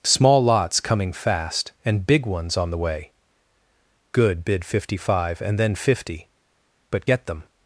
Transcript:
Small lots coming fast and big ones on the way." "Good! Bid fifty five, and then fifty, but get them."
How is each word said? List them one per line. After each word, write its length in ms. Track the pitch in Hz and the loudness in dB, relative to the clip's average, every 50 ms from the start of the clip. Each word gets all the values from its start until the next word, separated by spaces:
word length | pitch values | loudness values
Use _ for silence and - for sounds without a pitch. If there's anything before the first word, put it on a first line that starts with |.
| - | 2
Small 400 | - - - 131 131 139 139 123 | 0 2 6 6 6 6 6 6
lots 360 | 120 113 104 90 85 - - | 4 4 4 2 0 -2 -4
coming 340 | - - 113 104 98 92 85 | 0 0 0 0 0 -4 -6
fast 580 | - - 113 98 85 80 85 - - - - _ _ _ | -4 -2 -2 -2 -2 -4 -6 -6 -8 -8 -8 _ _ _
and 220 | 117 107 104 92 | 0 0 0 2
big 200 | - 143 156 123 | 2 2 2 2
ones 300 | 110 92 85 82 85 - | -2 -4 -4 -4 -4 -2
on 140 | 95 87 85 | -2 -2 -2
the 80 | 85 | -2
way." 340 | 82 85 82 78 76 76 _ _ _ _ _ _ _ _ _ _ _ _ _ _ _ _ _ _ _ _ _ | -4 -2 -4 -4 -6 -10 _ _ _ _ _ _ _ _ _ _ _ _ _ _ _ _ _ _ _ _ _
"Good! 320 | - 127 117 104 90 85 82 | 0 2 2 2 2 -2 -2
Bid 200 | - 101 90 - | -2 -2 -2 -2
fifty 340 | - - 104 - - 104 | -2 -4 -4 -2 -2 -8
five, 440 | 90 - - 101 90 87 85 85 - | -4 -2 0 0 0 0 -4 -6 -6
and 180 | - 101 104 101 | -4 -4 0 0
then 160 | 110 110 101 | 0 0 -2
fifty, 520 | - - - 123 - - - 82 82 - _ _ _ _ _ _ _ _ _ _ _ _ _ | 0 0 0 0 0 -2 -10 -12 -12 -14 _ _ _ _ _ _ _ _ _ _ _ _ _
but 160 | - 98 - | -6 -4 0
get 220 | - 127 120 _ | 0 0 0 _
them." 180 | - 82 80 - _ _ _ _ | -8 -10 -10 -10 _ _ _ _